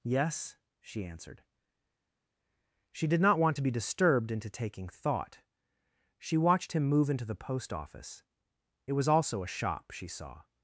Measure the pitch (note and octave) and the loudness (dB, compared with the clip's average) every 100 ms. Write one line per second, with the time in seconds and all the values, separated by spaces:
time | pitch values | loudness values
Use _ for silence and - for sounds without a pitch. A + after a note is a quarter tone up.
0 | A#2+ B2+ D#3+ - - - _ _ - A2 | 0 0 0 -4 -10 -16 _ _ -10 -8
1 | F2+ E2+ - - _ _ _ _ _ _ | -8 -10 -14 -18 _ _ _ _ _ _
2 | _ _ _ _ _ _ _ _ _ - | _ _ _ _ _ _ _ _ _ -4
3 | D#3 E3 G3 E3 D#3+ C#3 C3+ A#2+ - - | 0 4 4 6 4 2 0 0 -4 4
4 | F#3 C3 A2+ A2 G#2 - A2 - F2+ - | 6 6 2 -4 -6 -6 -8 -6 -12 -4
5 | D3 A2+ - - _ _ _ _ _ _ | -2 -2 -4 -14 _ _ _ _ _ _
6 | _ _ - D#3+ E3 F3+ - D#3+ C#3 D3 | _ _ -2 2 4 2 2 0 4 4
7 | C#3+ C3+ A2 G#2 - C3 - E2+ D2+ A1+ | 2 0 -4 -8 -6 -6 -4 -8 -8 -14
8 | A1+ - _ _ _ _ _ _ - C#3 | -16 -18 _ _ _ _ _ _ -4 0
9 | C#3 D#3 D3+ G#2+ F2+ - G#2 D2+ - - | 4 4 2 -4 -6 -4 -2 -2 -8 -12
10 | E2+ - D2 D2 - _ | -12 -10 -12 -14 -20 _